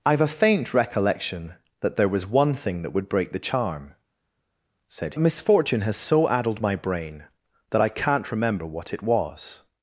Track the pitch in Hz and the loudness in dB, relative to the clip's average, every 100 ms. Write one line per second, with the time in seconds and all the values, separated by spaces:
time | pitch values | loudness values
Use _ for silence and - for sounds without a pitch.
0 | 147 151 151 - 214 202 127 127 113 110 | 2 4 2 4 4 4 2 0 2 2
1 | 101 - - 90 82 - _ _ 104 - | 2 0 -4 -6 -12 -16 _ _ -2 2
2 | 98 95 92 123 143 135 104 87 80 87 | 2 0 0 2 2 0 -4 -4 -4 -4
3 | 95 98 90 92 - 131 107 76 71 _ | -2 -2 -2 -4 -2 -2 -2 -6 -12 _
4 | _ _ _ _ _ _ _ _ _ - | _ _ _ _ _ _ _ _ _ -6
5 | - 151 160 - - 202 147 117 104 101 | -6 0 0 2 4 4 4 0 0 0
6 | - 156 160 123 117 110 107 95 95 87 | 2 2 4 2 0 -2 -2 -2 -2 -4
7 | 80 76 76 _ _ _ _ 110 110 - | -6 -12 -20 _ _ _ _ 0 0 0
8 | - 143 - 110 117 98 82 80 - - | 0 0 0 -2 0 -2 -6 -8 -6 -6
9 | 107 117 78 69 - - _ _ | 0 0 0 -8 -10 -10 _ _